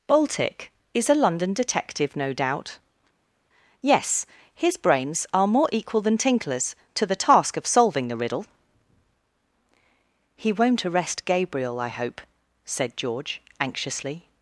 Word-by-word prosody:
'Baltic 295 0 +1 0.2
is 235 +3 0
a 290 - +8
London 185 - +2
detective, 195 - -2
no 135 -2 -3
doubt?' 135 +1 -3 1.0
'Yes, 275 0 +3 0.3
his 345 +2 0
brains 145 - +1
are 190 +1 +4
more 265 +9 +4
equal 220 0 -1
than 220 +1 +2
Tinkler's 220 - 0 0.2
to 220 - +1
the 195 -1 -1
task 275 +2 +5
of - - -5
solving 195 - +4
the 120 - -5
riddle.' 120 - -4 1.9
'He 220 -1 0
won't 235 -1 +2
arrest 180 -2 -2
Gabriel, 140 -10 -1
I 120 - -3
hope,' 120 +1 -7 0.4
said - - -4
George, - - -5 0.2
anxiously. 150 +5 -5
190 Hz, 130 wpm, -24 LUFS, -, 1.9 s, a